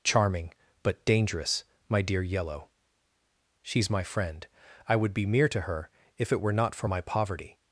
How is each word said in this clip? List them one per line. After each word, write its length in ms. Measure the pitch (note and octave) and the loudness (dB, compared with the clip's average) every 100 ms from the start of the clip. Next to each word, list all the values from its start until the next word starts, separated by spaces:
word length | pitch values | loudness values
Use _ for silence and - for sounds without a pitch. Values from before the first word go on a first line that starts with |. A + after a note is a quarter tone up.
"Charming, 500 | - A#2 G2+ F2+ E2 - _ _ | 4 4 4 0 -8 -14 _ _
but 200 | G#2 - | -2 0
dangerous, 580 | - A2 G#2+ E2 - - - _ _ | 2 4 4 -2 -4 -6 -8 _ _
my 120 | G#2 | 0
dear 200 | F#2+ F#2+ | 2 -2
yellow." 480 | F#2 F#2+ E2 D2 - _ _ _ _ _ _ _ _ _ | 0 -4 -4 -8 -14 _ _ _ _ _ _ _ _ _
"She's 280 | - B2+ G#2 | -4 -2 0
my 140 | G2+ | -2
friend. 440 | F2+ - F2 D#2+ - _ - - - | -2 -4 -4 -6 -16 _ -20 -18 0
I 80 | A2+ | 2
would 180 | G#2+ | 2
be 120 | G2 G2+ | 0 2
mere 220 | A#2+ D3 | 4 2
to 120 | G#2+ | 0
her 280 | E2+ D#2+ - _ _ - | -4 -6 -8 _ _ -6
if 140 | B2 | -2
it 100 | A#2 | 0
were 100 | G#2 | 0
not 220 | G#2 A2+ | 0 0
for 140 | - G#2 | -2 -4
my 160 | F2+ | -4
poverty. 560 | - A2 G2+ E2+ D#2+ _ _ | -2 -2 -2 -4 -10 _ _